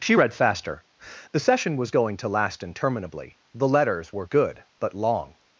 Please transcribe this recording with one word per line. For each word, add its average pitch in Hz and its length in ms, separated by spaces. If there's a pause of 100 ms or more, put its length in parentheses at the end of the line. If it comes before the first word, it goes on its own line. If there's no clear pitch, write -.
She 226 140
read 143 200
faster. 98 500 (500)
The 156 60
session 196 380
was 123 140
going 110 280
to 107 120
last 101 340
interminably, 90 760 (140)
the 127 140
letters 123 460
were 95 160
good, 120 360 (160)
but - 140
long 101 420 (240)